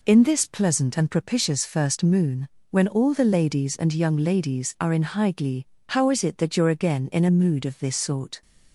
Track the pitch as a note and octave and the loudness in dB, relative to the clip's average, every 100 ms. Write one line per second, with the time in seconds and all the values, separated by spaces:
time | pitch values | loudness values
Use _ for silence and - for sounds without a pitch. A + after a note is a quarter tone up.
0 | - A3 B3 D#4 - - G3 D3 C3+ D#3+ | 6 6 6 2 -2 0 0 2 -2 0
1 | D#3 E3+ - A#3+ - C#3 - D#3+ C#3+ - | 0 -2 -2 -4 -2 -4 -4 -2 -2 0
2 | E3+ F#3+ D3+ B2+ C3+ - _ F#3+ F#3 A3 | 0 2 0 -4 -10 -14 _ 0 2 2
3 | C4 C#4+ A#3+ F3+ D#3 C#3+ C#3 - D#3+ D#3 | 0 2 2 2 2 0 -4 -2 -2 0
4 | E3 D3+ D#3 F#3+ D3+ C3 B2+ - E3 E3 | 0 0 0 0 -2 -4 -6 -6 -2 -2
5 | D#3 G3 G#3+ E3 C#3 B2+ - - - C4 | -2 -2 -2 -2 -4 -6 -10 -20 -6 -2
6 | C4 C4 E3 - D#3+ - E3 D#3+ F3 C#3 | 0 0 -4 -4 -2 0 0 0 -2 -2
7 | C3 E3 F3+ F3 F3+ D3 C#3 C3 C3+ - | -2 0 2 4 2 0 -4 -6 -6 -4
8 | - C3+ B2+ - _ _ _ | -4 -6 -8 -14 _ _ _